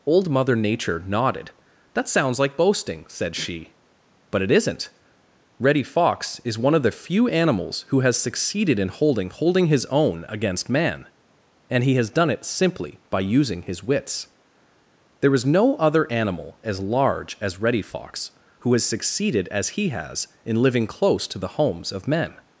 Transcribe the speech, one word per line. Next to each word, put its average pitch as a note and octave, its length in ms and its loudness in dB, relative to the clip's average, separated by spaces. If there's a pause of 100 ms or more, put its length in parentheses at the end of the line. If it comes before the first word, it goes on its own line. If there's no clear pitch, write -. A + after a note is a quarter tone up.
Old F3 260 4
Mother C3 240 2
Nature G#2+ 500 0
nodded. G#2+ 460 -2 (420)
"That B3 160 -4
sounds C3 300 0
like C#3 180 0
boasting," C3 500 0
said F2 280 -6
she, - 400 -8 (560)
"but G2+ 100 0
it F#2+ 80 -2
isn't. D3+ 400 0 (720)
Reddy C#3 240 2
Fox - 600 0
is A2+ 140 -4
one B2+ 160 2
of D#3+ 80 4
the A2+ 100 4
few G#3+ 360 -2
animals C#3 640 0
who C3+ 100 2
has B2+ 180 2
succeeded D3+ 600 0
in F#2+ 80 2
holding G#2 420 0
holding F3+ 380 2
his C#3+ 240 2
own A#2+ 360 2
against G#2 440 -4
man, A#2 340 -2 (640)
and B2 140 2
he C3 120 4
has A#2+ 140 2
done D#3+ 220 2
it - 140 -4
simply F3 540 -4 (120)
by G2 80 0
using G2+ 420 0
his F2+ 220 -8
wits. - 460 -4 (920)
There C#3 160 4
is A#2+ 100 0
no G3 300 4
other D#3 360 2
animal F#2 520 -2
as G2+ 160 -4
large G2 600 -2
as G2 220 -6
Reddy A2+ 220 0
Fox - 480 -12 (300)
who B2 120 2
has A#2 100 4
succeeded A#2 680 -2
as G2+ 200 -4
he G3+ 200 -2
has D#2 380 -8 (180)
in A2+ 180 2
living B2 240 2
close D3+ 400 0
to - 100 -10
the F#2+ 220 -8
homes F#2 320 -2
of F#2+ 160 -8
men. C#3 340 -2 (200)